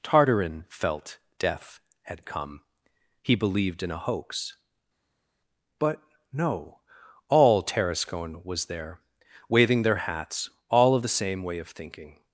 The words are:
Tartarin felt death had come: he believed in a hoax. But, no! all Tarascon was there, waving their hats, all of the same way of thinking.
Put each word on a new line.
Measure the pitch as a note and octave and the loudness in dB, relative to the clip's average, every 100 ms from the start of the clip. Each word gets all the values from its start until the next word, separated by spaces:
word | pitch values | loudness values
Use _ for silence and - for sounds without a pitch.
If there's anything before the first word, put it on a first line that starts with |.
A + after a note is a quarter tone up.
Tartarin | - D#3 C3+ A2 F2 D#2+ - | 4 4 6 4 0 -6 -14
felt | - F2 D2+ - - _ _ | -4 -2 -2 -8 -20 _ _
death | F2+ E2 - - _ _ | -2 -2 -14 -20 _ _
had | - D#2 | -16 -14
come: | - D#2 D2 D2 _ _ _ _ _ _ | -10 -10 -10 -14 _ _ _ _ _ _
he | - | -2
believed | A2 G#2 F#2+ G2 E2+ | 0 0 0 -2 -4
in | F2+ | -8
a | E2 | -6
hoax. | - F#2+ - - - - _ _ _ _ _ _ _ _ _ _ _ _ | -6 -6 -8 -12 -12 -18 _ _ _ _ _ _ _ _ _ _ _ _
But, | D3+ D#3 _ _ _ | -2 -2 _ _ _
no! | C3+ E3 F#2 D2+ - _ - - _ _ | -4 -4 -4 -8 -20 _ -20 -20 _ _
all | D3+ C3+ G#2 | 6 6 6
Tarascon | - - F2+ E2 - F2 E2 D#2+ | 2 -2 -2 -4 -6 -8 -8 -10
was | F#2 F2 - | -8 -8 -8
there, | E2+ D#2+ E2 _ _ _ - _ | -10 -10 -14 _ _ _ -20 _
waving | A#2 A#2 B2 | 6 6 4
their | A2 G2 | 2 0
hats, | - D#2+ D#2 - - _ _ | -2 -8 -8 -10 -12 _ _
all | A#2+ B2+ | 4 6
of | C3 | 4
the | A#2 | -2
same | - G2 F#2+ | -4 -4 -4
way | F2+ E2+ | -6 -8
of | D#2+ | -10
thinking. | - D#2 - D2+ D2+ _ | -14 -16 -14 -20 -20 _